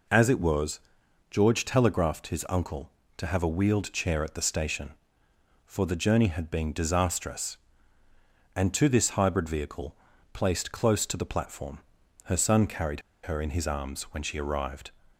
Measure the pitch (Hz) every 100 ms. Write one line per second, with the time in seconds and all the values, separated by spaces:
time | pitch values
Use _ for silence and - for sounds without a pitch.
0 | _ 107 117 127 85 73 76 - _ _
1 | _ _ _ - 107 117 - 131 117 92
2 | 82 - - 80 - 92 82 71 73 _
3 | _ - 82 92 85 82 101 104 92 -
4 | 90 78 78 - - 85 78 - 69 -
5 | _ _ _ _ _ _ _ - 90 85
6 | 104 113 110 78 80 82 78 76 80 90
7 | 90 - - - - - _ _ _ _
8 | _ _ _ _ _ - 95 - 147 123
9 | - - 95 90 82 78 73 - 71 -
10 | _ _ _ - 98 85 - - 117 104
11 | - 90 87 92 - - 69 71 _ _
12 | _ _ - 92 - 110 101 - 80 73
13 | - _ - 78 76 82 78 71 69 69
14 | - 78 73 76 73 73 69 69 - _
15 | _